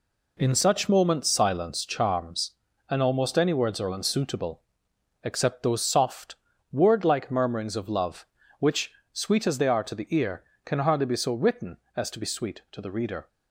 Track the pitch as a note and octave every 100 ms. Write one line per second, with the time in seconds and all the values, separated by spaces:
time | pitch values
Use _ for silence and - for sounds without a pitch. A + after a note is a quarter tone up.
0 | _ _ _ - C3 B2+ F#3 - - G3
1 | F3 D#3+ - - G2+ F2 E2+ - - -
2 | A2 F2+ E2+ F2 - _ _ _ _ C3+
3 | C3 C3 B2+ E3+ F3 D3 A#2 G#2 G2 F#2+
4 | F2 - G#2+ - F2 D#2+ _ _ _ _
5 | _ _ A#2+ - B2+ - B2 A#2 - D3+
6 | C3 - - - _ _ _ C3 F#3+ A3
7 | F3 C#3 - B2+ B2+ A2+ G#2+ G#2+ G2 G#2
8 | F2+ - - _ _ _ C#3+ - - _
9 | _ - - G#3+ F#3+ C3 C3+ A#2 G#2+ A2
10 | D#3+ E3 A2 F#2 _ _ - C#3+ C#3+ D3+
11 | C3 A#2+ - A#2+ G3+ - F2+ - _ -
12 | G#2+ A2+ G#2+ - G#2+ - _ - G2 G#2
13 | A#2 F2+ - _ _